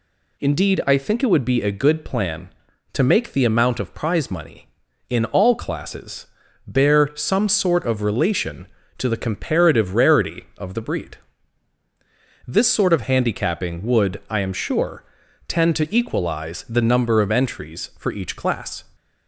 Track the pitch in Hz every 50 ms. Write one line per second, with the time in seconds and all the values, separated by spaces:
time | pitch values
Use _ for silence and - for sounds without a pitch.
0 | _ _ _ _ _ _ _ _ - 139 147 147 196 196 190 180 - - 139 139
1 | - - 214 240 269 233 185 147 117 127 123 123 98 104 101 98 131 143 156 160
2 | - - - 120 98 85 80 78 87 - _ _ _ _ _ _ _ _ - -
3 | 131 127 165 233 240 - - 139 127 113 110 117 120 127 113 - 98 - - -
4 | - 160 180 170 143 - 95 80 76 - - - - _ _ _ _ _ _ _
5 | _ _ 123 117 113 - - 156 202 247 233 240 - - 85 73 71 - - 69
6 | - - - - - _ _ _ _ _ _ _ _ - - 135 139 147 151 151
7 | 147 143 - - - - 190 196 214 202 - - - 180 175 175 - 120 110 104
8 | 104 104 104 117 156 214 208 - - 78 73 73 95 - - _ _ _ _ -
9 | - 127 113 - - 120 104 - - - 151 165 175 170 139 117 104 92 92 110
10 | 131 156 156 123 95 82 85 90 - - _ - 101 92 95 113 110 131 165 156
11 | - - - - _ _ _ _ _ _ _ _ _ _ _ _ _ _ _ _
12 | _ _ _ _ _ _ _ _ - - 127 196 254 - - - 196 180 170 139
13 | 107 - 131 131 123 117 104 - 104 90 87 - 92 87 85 85 95 117 123 113
14 | 101 95 92 - - _ 110 104 98 95 92 - - - 269 214 104 82 82 -
15 | _ _ _ _ _ _ _ _ _ - - 170 165 170 156 - 156 - 208 240
16 | 240 - - 104 87 85 78 78 80 80 87 - - - 113 120 117 113 123 127
17 | 123 117 113 110 104 95 107 123 135 123 - - 78 78 80 82 - - _ -
18 | - 131 - 101 92 - - - - 185 151 - - - - - - _ _ _
19 | _ _ _ _ _